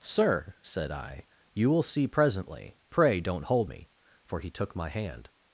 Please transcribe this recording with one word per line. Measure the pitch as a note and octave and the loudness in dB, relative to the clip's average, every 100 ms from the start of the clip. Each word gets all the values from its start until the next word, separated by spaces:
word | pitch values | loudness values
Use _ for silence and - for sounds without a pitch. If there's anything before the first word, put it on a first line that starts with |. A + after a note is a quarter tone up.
Sir, | - - G#3+ F2 D2+ - | -2 2 4 2 -2 -14
said | - - D2+ | -8 -4 -4
I, | C#2+ C#2 C2+ - _ _ | -6 -10 -14 -18 _ _
you | G2+ A#2+ | 2 4
will | E3 | 4
see | D3+ D3 C3+ | 2 0 0
presently; | - D3 F#2+ - D#2+ G1+ - _ | 4 2 2 -8 -12 -14 -20 _
pray | - D3+ F#2+ | 4 4 4
don't | F2 F2+ | -2 -4
hold | D2+ B2 | 0 0
me; | G2+ - E2 _ _ _ | 0 -8 -18 _ _ _
for | _ F2+ | _ -8
he | E2 | -8
took | - G2+ | -6 -6
my | F#2 D#2+ | -4 -6
hand. | G#2+ G2+ A#1 A1 _ _ | -6 -6 -10 -18 _ _